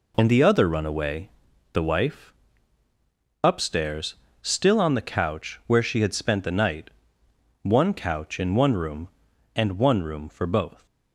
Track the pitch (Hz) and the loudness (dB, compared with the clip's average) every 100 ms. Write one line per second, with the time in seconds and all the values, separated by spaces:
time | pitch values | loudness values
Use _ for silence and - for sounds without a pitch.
0 | _ - 113 120 165 202 92 80 78 76 | _ 0 4 6 6 4 2 0 -2 -4
1 | 73 80 95 _ _ _ _ 90 80 80 | -4 -6 -10 _ _ _ _ -2 0 0
2 | 131 - - _ _ _ _ _ _ _ | -2 -6 -20 _ _ _ _ _ _ _
3 | _ _ _ _ 160 180 - 87 78 78 | _ _ _ _ 0 0 -4 -4 -4 -6
4 | - - _ _ - - 185 220 170 127 | -10 -14 _ _ -8 0 2 4 2 0
5 | - - 82 78 - - - 117 113 113 | -2 -2 -2 -4 -12 -16 0 0 2 0
6 | 104 - - 101 95 92 107 78 - _ | 0 -2 -2 -2 -2 0 -2 -4 -14 _
7 | _ _ _ _ _ _ 98 120 180 196 | _ _ _ _ _ _ 0 2 2 -2
8 | 90 78 78 - 92 101 139 101 80 76 | -4 -6 -6 -6 -2 2 2 0 -4 -8
9 | 87 _ _ _ _ - 107 92 135 110 | -12 _ _ _ _ -2 -2 0 0 0
10 | 80 76 78 _ 87 104 82 - _ _ | -2 -8 -12 _ -2 0 -2 -12 _ _
11 | _ | _